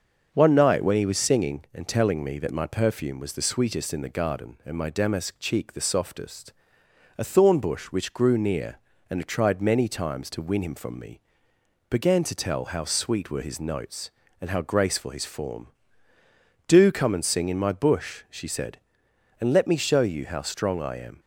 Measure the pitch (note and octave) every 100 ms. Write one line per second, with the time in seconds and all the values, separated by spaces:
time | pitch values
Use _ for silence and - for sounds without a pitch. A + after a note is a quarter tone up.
0 | _ _ _ - D#3 C#3+ C#3+ E2+ F#2+ G#2
1 | G2 G2 - C3 D#2 C#2+ - - E2+ A#2
2 | A2 D#2+ C#2 C#2+ C#2+ C#2+ D#2+ G#2+ A2+ -
3 | C#2+ C2+ D2 - - - B2 E2 - D#2+
4 | C2+ F2+ E2 C2+ A#1+ B1 - E2 D#2 D2+
5 | G#2 G2+ - _ - A2+ - - - F#2+
6 | E2+ - - - - _ _ _ _ _
7 | _ - - - G3 E3+ F#2 C#2+ - F#2
8 | - - B2 A#2 G#2 F2 A1+ - _ _
9 | _ F#2 - - A2 F#2 G#2 A#2 A2+ -
10 | E2 C2+ C2+ - D#2+ G2+ F2 C2+ - A#1+
11 | A1+ - _ _ _ _ _ _ _ A#2+
12 | F3 F#3 D#3+ - - C#2 B1+ E2+ D#2 -
13 | - A2+ - C#2+ C#2+ C#2 D#2 C#2+ A1+ -
14 | - _ _ _ F2 F#2 D#2 G2+ F#2+ -
15 | - C#2 - - C#2+ A#1 A#1+ _ _ _
16 | _ _ _ _ _ _ - E3+ G3 -
17 | B2+ F#2 - F2 F2 F#2 G2 F2+ D3 G#2+
18 | - - _ - E2 - B1 - _ _
19 | _ _ _ _ A#2 E3 - D#3+ - C#3+
20 | A2+ D2+ C2+ E2 - - G2+ F2+ C#2 B1
21 | A#1+ G#1